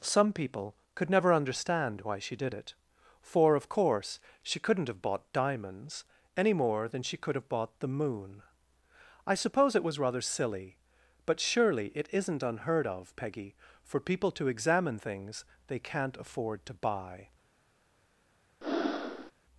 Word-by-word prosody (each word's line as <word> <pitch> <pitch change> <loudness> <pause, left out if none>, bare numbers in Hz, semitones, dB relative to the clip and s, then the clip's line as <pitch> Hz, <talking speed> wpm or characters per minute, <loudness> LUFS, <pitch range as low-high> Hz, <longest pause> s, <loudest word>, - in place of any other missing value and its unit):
Some 205 0 +6
people 105 - -5 0.2
could 180 0 -1
never 185 -2 +7
understand 145 - +1
why 105 0 -4
she 100 - -6
did - - -3
it, - - -11 0.5
for, 160 -3 +6
of 140 -5 0
course, - - +2 0.2
she - - -1
couldn't 190 - +2
have 95 -6 -7
bought 100 0 -3
diamonds 130 - -3 0.3
any 210 +3 +6
more 115 - +1
than 130 +2 -6
she 170 +7 -3
could 150 -3 -3
have 135 - -5
bought 115 -2 -1
the 145 - -3
moon. 110 -8 -3 0.8
I 195 - +4
suppose 260 +5 +4
it 210 - +5
was 160 -3 -2
rather 125 -2 +1
silly, 95 -6 -2 0.5
but 165 - +2
surely 205 - +4
it 150 0 -3
isn't 185 -8 -1
unheard 135 +7 0
of, 90 0 -7
Peggy, 100 -1 -9 0.3
for - - -3
people 185 +1 +1
to 140 -4 -1
examine 145 - +2
things 100 0 -8 0.2
they - - -5
can't 135 -2 -3
afford 110 -4 -6
to - - -11
buy. 95 -1 -5
130 Hz, 150 wpm, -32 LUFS, 105-165 Hz, 0.8 s, never